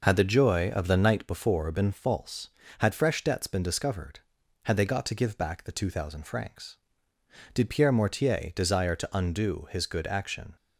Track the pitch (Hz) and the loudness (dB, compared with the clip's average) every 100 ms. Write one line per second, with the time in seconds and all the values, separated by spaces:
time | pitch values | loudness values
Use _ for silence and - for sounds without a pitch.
0 | - 95 98 120 131 87 92 - 87 92 | 4 4 4 6 6 4 2 -2 2 4
1 | 107 110 - 90 117 85 78 82 101 - | 6 4 -2 -4 0 0 0 0 -2 0
2 | 131 104 - - - _ - - 110 - | -2 -2 -6 -16 -16 _ -20 0 0 2
3 | 156 - 156 127 - 95 87 - 143 98 | 0 0 -2 -2 -4 -4 -2 -2 -4 -6
4 | - - _ _ _ _ - 104 98 127 | -12 -18 _ _ _ _ -2 2 2 0
5 | - 110 120 - 80 - - - 95 90 | -4 -2 -2 -2 -6 -6 -10 -4 -4 -4
6 | 76 73 - 120 107 - - - _ _ | -6 -10 -8 -8 -8 -14 -20 -20 _ _
7 | _ _ _ - - - 113 - 147 120 | _ _ _ -20 -6 -2 0 4 4 4
8 | 104 - 135 107 - - 87 95 90 85 | 2 0 0 0 -4 -4 0 2 0 -2
9 | - 98 90 85 107 80 - 90 - 85 | -2 -2 -2 0 -2 -4 -6 -6 -4 -6
10 | - 98 - - - - _ | -4 -6 -6 -10 -12 -18 _